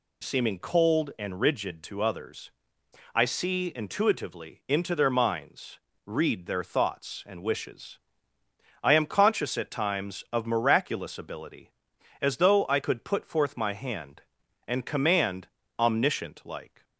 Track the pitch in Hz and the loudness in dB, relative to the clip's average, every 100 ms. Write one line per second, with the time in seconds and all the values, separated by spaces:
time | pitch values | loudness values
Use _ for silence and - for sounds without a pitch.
0 | _ _ - 135 120 92 - 175 165 160 | _ _ -4 0 0 -2 0 2 4 2
1 | 151 - 104 92 135 127 101 82 - 101 | -2 -6 -6 0 0 0 -8 -8 -10 -2
2 | 110 87 64 - - _ _ _ _ - | -2 -2 -12 -16 -20 _ _ _ _ -20
3 | - 113 123 - 185 185 180 127 104 - | -4 0 0 0 -2 -2 -4 -4 -6 0
4 | 220 - 98 85 80 - - 147 175 156 | 2 2 -4 -10 -14 -16 -2 0 0 2
5 | 139 127 117 85 71 - - - _ _ | 4 4 2 0 -8 -18 -20 -20 _ _
6 | - 113 160 104 90 92 - 135 101 - | -6 0 0 0 -2 -4 0 0 0 -2
7 | - - - 90 98 107 - - - - | -12 -14 -12 -6 -2 -2 -4 -16 -18 -20
8 | _ _ _ _ _ _ _ _ 127 156 | _ _ _ _ _ _ _ _ 4 4
9 | 151 - 208 220 139 - 104 - 104 98 | 4 6 6 4 -4 -4 -6 -4 -2 -2
10 | 98 - - 120 113 113 127 170 - 104 | -6 -10 -4 -4 0 0 4 2 2 -6
11 | 87 - 80 82 78 71 - _ _ _ | -6 -10 -10 -10 -10 -16 -20 _ _ _
12 | _ - 143 127 180 202 - 139 - 123 | _ -2 -2 4 6 6 2 0 0 -4
13 | - 202 - 160 143 - 107 101 135 98 | -2 -4 0 0 0 0 -4 -2 -6 -6
14 | 71 73 _ _ _ _ - 127 - 143 | -8 -18 _ _ _ _ -6 -4 -2 0
15 | 151 180 110 92 - _ _ - 117 113 | 2 2 0 -2 -12 _ _ 0 2 4
16 | 127 - 80 - - 76 65 _ _ | 0 -2 -8 -12 -10 -10 -10 _ _